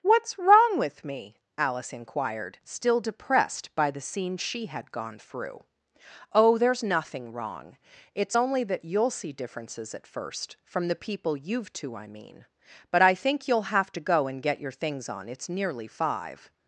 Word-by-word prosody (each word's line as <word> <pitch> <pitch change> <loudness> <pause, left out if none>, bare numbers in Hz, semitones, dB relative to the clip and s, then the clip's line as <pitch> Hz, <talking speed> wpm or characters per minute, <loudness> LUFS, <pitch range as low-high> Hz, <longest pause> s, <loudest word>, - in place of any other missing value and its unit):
'What's 455 +1 +4
wrong 415 +2 +9
with 145 +2 -3
me?' 130 -7 -9 0.2
Alice 125 -4 -1
inquired, 115 -5 -5
still 240 0 +1
depressed 235 +4 0
by 150 -2 +3
the 140 0 -10
scene 185 +5 -4
she 225 +5 -3
had - - -10
gone - - -8
through. - - -10 0.7
'Oh, 225 +2 +8
there's 245 +2 +3
nothing 155 - -2
wrong. 120 0 -9 0.4
It's 205 +2 -1
only 250 +2 +3
that 190 -6 -4
you'll 210 +9 +2
see 165 -10 -7
differences 115 -3 -9
at - - -12
first; - - -8
from 175 -1 -3
the 175 - +1
people 195 -8 -4
you've 200 - -5
to, 130 -6 -8
I 105 +1 -13
mean. 105 0 -18 0.5
But 175 - +5
I 185 0 +10
think 270 +8 -1
you'll 220 -4 +2
have 195 -1 +3
to - - -7
go 160 -4 +2
and 130 -1 -8
get 145 -1 0
your 140 -2 -6
things 135 -2 -5
on; 95 +1 -8
it's 130 +5 -9
nearly 175 - -4
five. - - -4
175 Hz, 175 wpm, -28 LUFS, -, 0.7 s, I